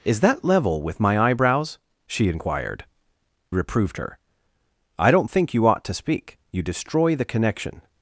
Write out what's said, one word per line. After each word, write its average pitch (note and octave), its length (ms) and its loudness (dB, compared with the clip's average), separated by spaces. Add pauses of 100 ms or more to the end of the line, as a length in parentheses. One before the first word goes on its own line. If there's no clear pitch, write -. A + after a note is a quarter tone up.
"Is A2 160 0
that A#3+ 260 2
level C3 360 2
with D#2 180 -6
my G#2 200 2
eyebrows?" B2+ 600 0 (280)
she G#2 220 0
inquired. C#2 560 -6 (640)
Reproved F#2 480 -2
her. - 200 -10 (800)
"I G2+ 140 4
don't E3 180 2
think F#3 240 0
you A2+ 140 2
ought - 180 4
to F#2 100 -6
speak. - 440 -6 (120)
You F#2 120 -4
destroy D#3+ 520 -2
the B2+ 100 -2
connection." - 580 -2 (180)